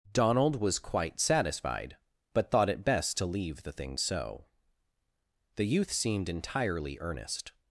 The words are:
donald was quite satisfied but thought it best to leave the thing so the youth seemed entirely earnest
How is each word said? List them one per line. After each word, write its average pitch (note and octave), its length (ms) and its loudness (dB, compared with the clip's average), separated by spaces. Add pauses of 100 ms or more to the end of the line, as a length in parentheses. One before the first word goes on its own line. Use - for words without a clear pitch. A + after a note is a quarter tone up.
(120)
donald B2 460 4
was G#2 200 2
quite - 400 -2
satisfied C#2+ 760 0 (360)
but - 180 2
thought G#2 180 6
it G2 140 -2
best A#2 340 0
to F#2+ 80 0
leave F2 380 -4
the D2+ 80 -8
thing C2+ 260 -6
so A1+ 480 -4 (1080)
the G#2+ 100 0
youth F3 260 0
seemed G2+ 380 0
entirely E2+ 720 -2
earnest D2 520 -6 (200)